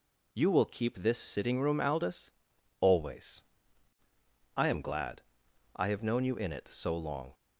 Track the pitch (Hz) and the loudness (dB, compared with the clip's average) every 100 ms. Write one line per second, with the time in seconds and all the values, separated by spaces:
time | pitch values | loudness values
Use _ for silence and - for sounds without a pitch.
0 | _ _ _ 107 175 165 113 - 117 98 | _ _ _ 0 4 4 4 0 -2 2
1 | 95 120 - - 120 127 147 147 139 160 | 2 2 0 0 0 0 0 0 0 0
2 | 175 - - _ _ _ _ _ 95 90 | -2 -6 -16 _ _ _ _ _ 6 6
3 | 76 62 - - _ _ _ _ _ _ | 2 -10 -14 -16 _ _ _ _ _ _
4 | _ _ _ _ _ - 151 87 78 73 | _ _ _ _ _ -2 0 0 -2 -4
5 | 65 - _ _ _ _ _ - 95 104 | -4 -8 _ _ _ _ _ -4 -2 0
6 | 110 120 127 127 90 73 - - 90 85 | 0 0 0 -2 -4 -6 -8 -4 -2 -2
7 | 80 71 65 - _ | -4 -6 -10 -18 _